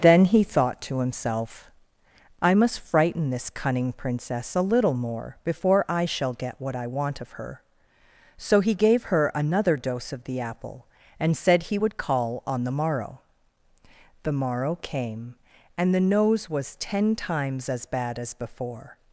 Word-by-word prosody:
Then 170 +2 +10
he 215 +3 +6
thought 125 -10 +1
to 135 - -5
himself, 115 -3 -4 0.7
"I 175 +2 +6
must 230 +3 +4
frighten 160 -1 +2
this 125 -1 -4
cunning 125 -2 -2
princess 120 0 -5
a 180 - +3
little 200 - +3
more 115 -2 -6
before 190 +4 +3
I 170 0 0
shall 135 -6 -2
get 125 0 -8
what 135 -1 -5
I 120 -1 -5
want 140 +2 -4
of - - -13
her;" - - -11 0.7
so 205 -1 +4
he 220 +3 +2
gave 220 +4 +4
her 155 -5 +3
another 160 +3 +2
dose 125 -2 -5
of 135 -3 -9
the 130 -1 -5
apple, 120 +1 -9 0.3
and 160 -1 +2
said 175 -2 +4
he 210 - 0
would 215 +1 0
call 125 -3 -2
on 130 -2 -2
the 125 - -2
morrow. 145 -5 -3 1.0
The 155 - -2
morrow 135 +3 -1
came, 120 -6 -7 0.4
and 180 +1 +2
the 185 0 +3
nose 210 0 +3
was 145 -3 -5
ten 215 +2 0
times 135 - -4
as 125 -2 -3
bad 120 -2 -4
as 120 0 -7
before. 120 -1 -10
140 Hz, 165 wpm, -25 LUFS, 125-180 Hz, 1.0 s, Then